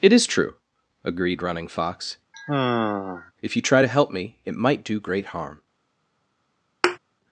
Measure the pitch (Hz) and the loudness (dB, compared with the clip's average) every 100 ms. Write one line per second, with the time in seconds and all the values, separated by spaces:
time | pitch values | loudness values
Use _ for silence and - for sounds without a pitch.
0 | 190 233 - - - - _ _ _ _ | 8 6 6 0 -2 -6 _ _ _ _
1 | - 87 90 87 90 85 85 - 82 90 | -8 -2 -2 -2 -4 -6 -6 -4 -4 -4
2 | - - _ - - 143 127 117 110 101 | -12 -14 _ -18 -4 -2 0 0 -2 -4
3 | 95 90 - _ 117 117 - 131 131 135 | -8 -12 -16 _ -4 -4 4 4 6 2
4 | 147 - 104 _ - - 123 147 - 107 | 0 -2 -8 _ -10 -2 0 -2 -4 -6
5 | 101 95 98 87 71 76 _ _ _ _ | -2 -4 -4 -10 -10 -12 _ _ _ _
6 | _ _ _ _ _ _ _ _ - - | _ _ _ _ _ _ _ _ -2 -2
7 | _ _ _ | _ _ _